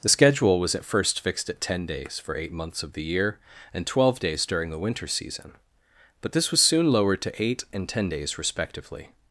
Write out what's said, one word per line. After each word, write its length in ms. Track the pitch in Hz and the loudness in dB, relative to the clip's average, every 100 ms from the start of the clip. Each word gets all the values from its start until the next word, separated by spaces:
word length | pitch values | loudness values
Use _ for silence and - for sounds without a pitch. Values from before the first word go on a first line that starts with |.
The 80 | 110 | 2
schedule 520 | - 143 139 107 90 | 6 6 8 4 4
was 140 | 87 | 2
at 120 | 92 - | -2 0
first 340 | 104 95 - | 0 0 -2
fixed 300 | 92 - - | -4 -4 -8
at 100 | 87 | -8
ten 260 | - 90 85 | -4 -4 -4
days 340 | 71 - - | -6 -8 -10
for 160 | - 78 | -8 -6
eight 180 | 80 | -6
months 280 | 82 82 - | -8 -8 -8
of 120 | 76 | -10
the 100 | 80 | -8
year 340 | 78 90 101 110 _ - - | -2 0 0 -4 _ -20 -10
and 120 | 95 90 | -8 -2
twelve 320 | 131 131 123 | 4 4 4
days 280 | 85 78 - | -2 -2 -2
during 240 | 87 82 | -2 -2
the 80 | 80 | -4
winter 300 | 104 120 - | -4 -4 -6
season, 440 | - - - - - _ _ _ _ _ _ | -6 -6 -12 -16 -20 _ _ _ _ _ _
but 100 | - | -2
this 200 | 160 - | 0 0
was 100 | 156 | 2
soon 280 | - 160 165 | 4 4 4
lowered 320 | 117 101 95 | 4 4 2
to 200 | - - | -2 -2
eight 240 | 110 127 - | -2 -2 -6
and 120 | 101 92 | -8 -4
ten 240 | 117 98 | -2 -2
days 300 | 76 73 - | -2 -6 -4
respectively. 720 | 78 - 90 - - - 80 _ _ | -6 -4 -6 -8 -12 -16 -16 _ _